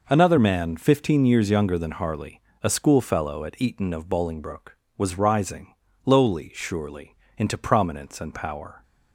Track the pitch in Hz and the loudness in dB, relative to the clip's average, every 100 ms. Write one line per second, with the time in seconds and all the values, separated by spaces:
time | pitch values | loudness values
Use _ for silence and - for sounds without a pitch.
0 | _ 147 180 165 107 90 82 80 - 143 | _ 4 6 6 4 2 -4 -2 2 2
1 | - 151 127 120 101 104 101 87 80 - | 2 2 4 4 4 2 2 -2 -4 -6
2 | 82 76 76 - _ _ - - 156 139 | -6 -6 -12 -18 _ _ -4 0 4 4
3 | - 87 73 73 76 - 127 - 95 80 | 2 -4 -2 -6 -10 -4 -4 -2 -6 -6
4 | 82 90 85 80 73 73 - _ _ - | -4 -2 -2 -6 -12 -14 -20 _ _ -6
5 | 98 87 104 107 95 67 80 _ _ _ | -4 0 0 0 -4 -10 -18 _ _ _
6 | - 135 127 82 65 - - 85 73 73 | 2 4 4 0 -8 -14 -8 -8 -8 -12
7 | 67 _ _ - 107 - - 113 90 73 | -18 _ _ -6 -4 -4 0 2 2 -6
8 | 71 - 80 - 80 73 85 - _ _ | -14 -12 -12 -10 -10 -10 -14 -20 _ _
9 | _ | _